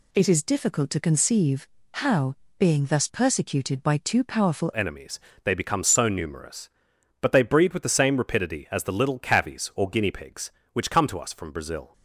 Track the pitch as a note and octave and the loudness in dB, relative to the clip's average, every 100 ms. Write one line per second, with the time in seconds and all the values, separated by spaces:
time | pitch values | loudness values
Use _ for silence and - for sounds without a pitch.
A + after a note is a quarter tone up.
0 | _ G#3 G3 E3 - C#4+ G#3 - C#3 D3+ | _ 2 4 4 2 -2 0 -2 -2 0
1 | E3+ D#3 - A3+ D3+ C3+ - - - - | 2 2 2 2 2 0 -6 -20 -16 -4
2 | D4 F3+ C3 C#3 - _ F#3 D3 C#3 D3+ | 0 2 0 -6 -18 _ 2 2 2 0
3 | - - C4 - D3+ C#3 - C3+ D3+ D3 | 0 0 0 0 -2 -4 -2 -2 0 0
4 | - A#3 B3+ A3+ G3 D3 E3 A2 F#2+ C#2+ | 0 0 0 0 0 0 -2 -2 -4 -6
5 | C2+ - - _ - F#2 - G2 - - | -14 -16 -16 _ -2 -2 -2 0 2 2
6 | A2+ F#2+ D#2+ C2 B1+ - - _ _ _ | 2 0 -4 -10 -16 -18 -20 _ _ _
7 | _ _ B2+ C3+ A#2+ D3 F3+ - B2+ - | _ _ 2 2 4 4 2 0 -2 2
8 | C3+ C3+ - A2 F2 D2+ - G2 - F#2+ | 2 0 -2 -2 -4 -8 -6 -6 -4 0
9 | C3+ C3 - G#2+ D#2+ C2 - - F#2+ A2+ | -2 -2 0 0 0 -10 -10 -4 -2 0
10 | G2 - C#2 - - _ _ A#2 - E3 | -2 -4 -16 -14 -14 _ _ -6 2 2
11 | D3 F2 - - E2 D#2+ D#2 D#2 B1+ _ | 2 -4 -12 -14 -10 -10 -8 -10 -10 _